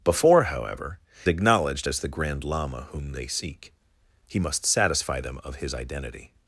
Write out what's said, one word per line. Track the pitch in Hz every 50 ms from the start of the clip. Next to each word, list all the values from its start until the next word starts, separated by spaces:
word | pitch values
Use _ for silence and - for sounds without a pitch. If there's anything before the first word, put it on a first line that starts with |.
| _
Before, | 87 85 - - 160 175 170 123
however, | 85 71 60 57 52 50 - 58 73 92 - _ _ _ - -
acknowledged | 90 82 80 101 113 113 98 78 71 69 71 -
as | 69 65 -
the | -
Grand | 71 - 82 80 73 71 69 76
Lama | 73 78 80 76 69 64 62 - -
whom | - 73 71 71
they | 67 67 62
seek | 65 - - - 78 - _ - - _ _ _ _ _ _ _ _ _ _ _
he | _ - 101
must | 87 73 69 - -
satisfy | - - 120 104 90 78 - - - 69 65
them | 64 62 64 64 -
of | 67 67
his | - 73 67 65
identity. | 62 60 62 71 71 67 57 - - - - _ _ _